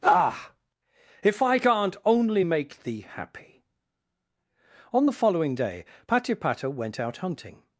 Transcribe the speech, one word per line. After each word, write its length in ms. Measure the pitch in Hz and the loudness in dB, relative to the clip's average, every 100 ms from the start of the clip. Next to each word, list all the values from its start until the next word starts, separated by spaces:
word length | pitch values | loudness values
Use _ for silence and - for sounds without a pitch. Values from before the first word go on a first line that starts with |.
Ah! 500 | 370 180 139 - - _ _ _ _ _ _ _ | 4 4 2 -4 -18 _ _ _ _ _ _ _
if 180 | 208 208 | 0 2
I 180 | 262 254 | 2 4
can't 380 | 247 220 202 - | 2 2 0 0
only 380 | 214 233 226 214 | 2 2 2 2
make 420 | 175 160 147 - | 2 0 -2 -10
thee 180 | - 107 | -10 -10
happy!" 640 | 95 - 85 - - _ _ _ _ _ _ _ _ _ _ _ _ - - | -12 -14 -14 -16 -20 _ _ _ _ _ _ _ _ _ _ _ _ -20 -2
On 160 | 247 | 0
the 60 | 285 | 0
following 440 | 226 220 175 151 | 2 0 2 -2
day, 300 | 127 113 90 - - - | -2 -4 -6 -16 -20 -2
Patipata 640 | 240 - 190 151 120 135 | -2 0 -2 -2 -2 -6
went 280 | 139 110 107 | -6 -8 -6
out 180 | 117 117 | -8 -6
hunting. 480 | 185 165 - - _ | -8 -8 -12 -20 _